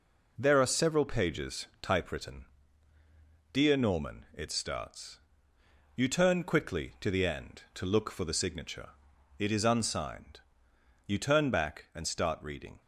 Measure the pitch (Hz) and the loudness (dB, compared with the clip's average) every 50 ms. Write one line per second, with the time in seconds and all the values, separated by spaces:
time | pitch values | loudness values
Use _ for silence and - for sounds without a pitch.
0 | _ _ _ _ _ _ _ - 117 143 147 139 127 - - - 165 165 156 151 | _ _ _ _ _ _ _ 0 4 6 6 6 6 4 2 2 2 4 4 2
1 | 139 - - 113 95 82 71 76 69 65 - - - - _ _ - - 95 87 | 2 2 2 2 2 2 0 -4 -8 -6 -8 -10 -12 -14 _ _ 0 0 2 0
2 | - - 80 71 - - 65 67 - _ _ _ _ _ _ _ _ _ _ _ | 2 -2 -8 -8 -8 -10 -14 -16 -18 _ _ _ _ _ _ _ _ _ _ _
3 | _ _ _ - - _ - _ _ _ - 131 147 151 143 135 123 107 90 80 | _ _ _ -20 -20 _ -20 _ _ _ 0 2 4 4 4 4 4 2 2 0
4 | 73 62 55 57 - - - - 69 - - - - 78 69 60 52 - - - | -2 -6 -10 -14 -18 -18 -10 -10 -8 -6 -6 -6 -4 -4 -6 -6 -8 -10 -14 -16
5 | - - - _ _ _ _ _ _ _ _ _ _ _ _ _ _ _ _ - | -16 -16 -18 _ _ _ _ _ _ _ _ _ _ _ _ _ _ _ _ -2
6 | 127 131 - 175 180 185 180 180 160 - - 156 - - 95 80 67 - - - | -2 0 2 4 4 4 4 2 0 2 0 0 0 0 -4 -4 -6 -6 -12 -4
7 | - 107 92 95 92 87 80 67 60 - - - - _ _ - 95 92 101 110 | -2 0 2 2 2 2 0 -2 -8 -14 -18 -20 -20 _ _ -8 -2 2 2 2
8 | 107 - - - 92 82 80 - - 92 80 82 - - - - - - - _ | 2 0 -6 -6 -4 -2 -2 -2 -2 -2 -4 -6 -10 -10 -12 -12 -14 -18 -20 _
9 | _ _ _ _ _ _ - - 104 101 110 104 101 117 120 117 107 - - 90 | _ _ _ _ _ _ -6 -4 -2 0 2 2 4 4 4 2 0 -2 -2 -4
10 | 76 65 57 52 - - - - _ _ _ _ _ _ _ _ _ _ _ _ | -4 -6 -8 -12 -16 -20 -20 -20 _ _ _ _ _ _ _ _ _ _ _ _
11 | _ - 101 98 - 143 147 156 151 135 104 85 78 76 - - - _ _ 80 | _ -4 -4 -2 0 2 2 4 4 2 2 0 0 -2 -6 -14 -20 _ _ -8
12 | 80 - - - 92 82 76 - - 76 71 65 - - - - _ | -6 -6 -2 0 0 0 0 -2 -6 -10 -10 -10 -12 -16 -18 -20 _